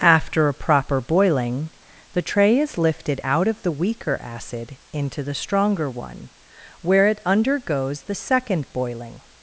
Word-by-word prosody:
After 160 -2 +5
a 145 - +1
proper 140 -1 +2
boiling 145 -3 +1 0.4
the 180 - 0
tray 205 +4 +4
is 295 - -1
lifted 155 -3 0
out 155 +10 +1
of 220 -1 -3
the 175 -4 0
weaker 165 -2 -2
acid 115 +2 -10
into 145 -1 -4
the 145 0 -5
stronger 195 -5 0
one, 120 -1 -12 0.5
where 195 +3 +5
it 215 0 0
undergoes 185 - 0
the 200 - -6
second 225 - 0
boiling. 120 -2 -6
160 Hz, 145 wpm, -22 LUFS, 135-200 Hz, 0.5 s, After